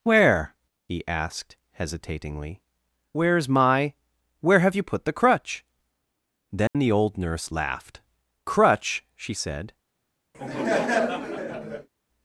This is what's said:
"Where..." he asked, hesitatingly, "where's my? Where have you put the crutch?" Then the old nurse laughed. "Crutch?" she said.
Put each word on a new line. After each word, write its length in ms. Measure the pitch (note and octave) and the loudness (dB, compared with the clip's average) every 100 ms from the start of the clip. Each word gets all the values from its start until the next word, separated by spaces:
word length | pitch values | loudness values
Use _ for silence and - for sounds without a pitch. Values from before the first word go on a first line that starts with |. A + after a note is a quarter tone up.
"Where..." 520 | A#3 A3 E3+ F2+ D2+ _ _ _ _ | 4 6 6 4 -2 _ _ _ _
he 160 | F2 - | -6 -4
asked, 500 | E2 D#2+ - - - _ | -4 -4 -8 -16 -20 _
hesitatingly, 880 | - E2 D#2+ - D#2 D#2 D2+ D2+ F#2+ _ _ _ _ _ | -8 -6 -6 -8 -8 -8 -10 -10 -14 _ _ _ _ _
"where's 360 | D3 E3+ F3 C3 | -2 2 2 2
my? 460 | C3+ C3 C3 C#3+ _ _ _ _ _ | 4 4 4 0 _ _ _ _ _
Where 180 | D#3 F#3+ | 4 4
have 180 | F#3 | 4
you 60 | F#3+ | 0
put 240 | - G#2 | -4 -4
the 80 | - | -4
crutch?" 500 | - B3 G#3 - - _ _ _ _ _ _ _ _ _ | 2 2 2 -2 -14 _ _ _ _ _ _ _ _ _
Then 280 | G2 G#2+ C#3+ | -2 0 2
the 120 | B2+ | 2
old 280 | G#2 G#2+ G2 | 4 2 0
nurse 340 | F2 E2 - | -4 -4 -4
laughed. 480 | D#2+ C#2+ B1+ - - _ _ _ _ | -4 -4 -6 -12 -20 _ _ _ _
"Crutch?" 600 | - G3 G#3 G#2+ - - _ | -4 4 4 4 -2 -8 _
she 180 | _ - | _ -10
said. 400 | G#2 - D2 - _ _ _ _ _ _ - - - A3+ C#4 A#3+ A3+ - - - - - - - - - _ _ _ | -8 -6 -8 -10 _ _ _ _ _ _ -16 -12 -6 -2 0 0 0 -2 -4 -10 -10 -10 -12 -14 -16 -18 _ _ _